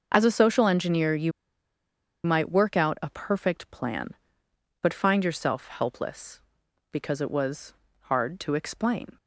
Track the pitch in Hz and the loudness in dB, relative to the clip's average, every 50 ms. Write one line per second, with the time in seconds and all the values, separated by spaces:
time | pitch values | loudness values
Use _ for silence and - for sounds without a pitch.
0 | _ _ - 208 220 233 220 - 220 220 - - 226 202 180 180 175 175 170 165 | _ _ 4 4 4 4 6 6 4 6 6 4 4 4 2 2 0 0 0 0
1 | 160 156 156 151 156 165 - _ _ _ _ _ _ _ _ _ _ _ _ _ | 2 0 0 0 -2 -4 -4 _ _ _ _ _ _ _ _ _ _ _ _ _
2 | _ _ _ _ - 170 165 160 156 - 165 190 208 208 - 180 156 156 - - | _ _ _ _ -2 0 2 2 0 2 2 2 2 4 2 2 2 2 0 -4
3 | - 151 _ - - - 202 196 - 190 170 - - _ - - 131 120 107 73 | -8 -10 _ -14 -4 -2 -4 0 0 -2 -2 -2 -10 _ -10 -8 -6 -6 -4 -6
4 | 57 - - _ _ _ _ _ _ _ _ _ _ _ _ _ - 175 - - | -8 -10 -12 _ _ _ _ _ _ _ _ _ _ _ _ _ -2 -2 0 2
5 | - 196 196 202 185 175 156 - - 143 113 - - - - - 117 123 - - | 2 2 2 2 0 -2 -4 -2 -2 -4 -4 -4 -8 -16 -4 -4 -4 -4 -2 -6
6 | - - - - - - - _ _ _ _ _ _ _ _ _ _ _ - 151 | -8 -8 -8 -12 -18 -20 -20 _ _ _ _ _ _ _ _ _ _ _ -8 -8
7 | - - 147 139 147 - - 143 135 135 147 - - - _ _ _ _ _ _ | -4 -4 -4 -4 -4 -4 -2 -2 -2 -2 -4 -8 -14 -20 _ _ _ _ _ _
8 | _ - 135 127 117 135 180 - - - 143 151 - - - _ 220 233 240 - | _ -2 0 0 0 -2 -6 -6 -4 -2 -2 -2 -4 -8 -8 _ -2 -2 -2 -2
9 | - - - _ _ | -6 -12 -18 _ _